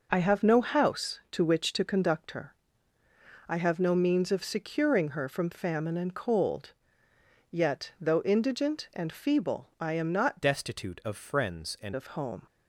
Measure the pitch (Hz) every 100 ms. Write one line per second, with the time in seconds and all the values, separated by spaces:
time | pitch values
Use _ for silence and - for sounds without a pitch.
0 | _ 185 175 202 214 240 226 302 233 -
1 | - - _ - 165 165 - - 185 196
2 | 180 160 - - 147 _ _ _ _ _
3 | _ _ - - - 170 175 170 180 180
4 | 180 180 180 190 - 208 - - 302 240
5 | 151 147 131 - 170 - 180 160 160 165
6 | 180 - - 220 127 71 - _ _ _
7 | _ _ _ _ _ 170 160 131 - _
8 | 156 160 - 208 247 247 285 302 - -
9 | 165 - - 294 165 120 - _ 160 165
10 | 160 185 262 - 143 139 - - 95 87
11 | 110 101 - 147 110 85 78 - 104 113
12 | - - 135 110 - _